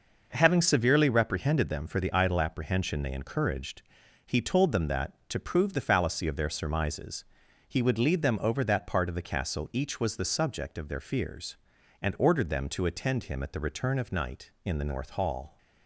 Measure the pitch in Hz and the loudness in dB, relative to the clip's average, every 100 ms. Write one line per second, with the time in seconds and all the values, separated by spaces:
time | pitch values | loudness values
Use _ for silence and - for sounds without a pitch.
0 | _ _ _ 117 165 175 - 131 120 147 | _ _ _ 4 6 6 4 4 6 6
1 | 147 113 113 90 139 151 87 73 80 95 | 6 4 2 0 2 2 2 -2 -2 -2
2 | 90 92 92 87 80 - 76 95 - 73 | 0 2 2 2 0 -4 -2 -2 0 -2
3 | 71 67 67 - 139 67 65 - _ - | -2 -4 -4 -2 -2 -2 -8 -14 _ -20
4 | - _ - 123 - 185 190 101 78 67 | -20 _ -2 -2 2 2 4 2 0 0
5 | 69 _ _ 92 - 175 202 165 - 95 | -4 _ _ -6 0 0 2 -2 2 2
6 | 85 - 78 73 76 - 76 80 76 - | 2 -2 -4 -2 -4 -4 -4 -2 -2 -4
7 | - - - _ _ _ _ 127 120 110 | -10 -14 -16 _ _ _ _ 0 2 2
8 | 131 175 147 110 104 120 107 101 - 95 | 2 2 2 2 0 0 2 0 0 0
9 | 90 85 - 69 64 80 78 123 143 - | 0 -4 -2 -4 -2 -6 -4 -4 -4 -2
10 | 113 - 90 - 156 - 69 - 71 71 | -4 -2 -4 -2 -2 -4 -8 -8 -6 -8
11 | - 131 87 - - - _ _ _ _ | -4 -4 -4 -8 -14 -14 _ _ _ _
12 | 101 - 143 170 82 67 69 - 87 - | -4 2 4 4 0 -2 -2 -2 -2 0
13 | 131 131 - 67 69 80 73 - 127 135 | -2 -2 -4 -6 -4 -4 -4 -2 -2 -2
14 | 120 90 64 65 - _ 101 76 71 65 | -2 -4 -4 -8 -18 _ -4 -2 -2 -4
15 | - - 90 64 - _ _ _ | -6 -2 -2 -4 -10 _ _ _